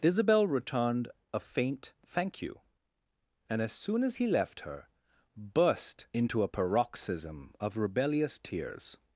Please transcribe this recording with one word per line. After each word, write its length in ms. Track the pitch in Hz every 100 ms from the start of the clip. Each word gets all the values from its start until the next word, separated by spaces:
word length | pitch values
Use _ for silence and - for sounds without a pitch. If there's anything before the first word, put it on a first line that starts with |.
Isabel 460 | 160 185 214 214 208
returned 640 | 135 - 131 120 120 120 - _
a 80 | 110
faint 540 | - - 127 139 - _
"Thank 380 | - - 185 -
you" 200 | 78 - _ _ _ _ _ _ _ _ _
and 140 | 110
as 100 | 110
soon 320 | - - 226
as 120 | 262
he 120 | - 240
left 340 | 139 95 -
her, 260 | - 71 - _ _ _ _ -
burst 720 | 104 156 175 110 - - -
into 280 | 117 120 117
a 60 |
paroxysm 1080 | 98 - 90 110 117 - - 85 80 73 69 -
of 180 | 107 110
rebellious 640 | 104 98 143 151 151 -
tears. 580 | - 90 67 50 - - _